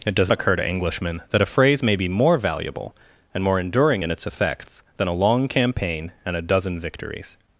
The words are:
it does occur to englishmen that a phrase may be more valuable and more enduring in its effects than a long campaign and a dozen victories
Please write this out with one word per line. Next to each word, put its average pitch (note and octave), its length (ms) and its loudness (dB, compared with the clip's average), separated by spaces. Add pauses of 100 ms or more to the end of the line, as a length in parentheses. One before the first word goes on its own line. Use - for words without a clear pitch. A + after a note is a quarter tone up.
it G2+ 100 -2
does F#2+ 160 2
occur G2 240 2
to E2+ 100 -2
englishmen E2+ 640 -4
that G#2 100 2
a F#2+ 60 4
phrase C3+ 360 4
may G#2+ 140 2
be F2+ 120 -2
more C3 280 4
valuable D#2+ 580 -4 (400)
and F#2+ 80 -2
more F#2+ 160 4
enduring G#2 440 0
in E2 100 -2
its - 160 -6
effects - 560 -4 (140)
than F#2 120 0
a F2 40 -2
long A2+ 360 2
campaign F2 640 -2 (120)
and F2 120 -4
a E2+ 60 -4
dozen F#2 360 0
victories - 580 -10 (220)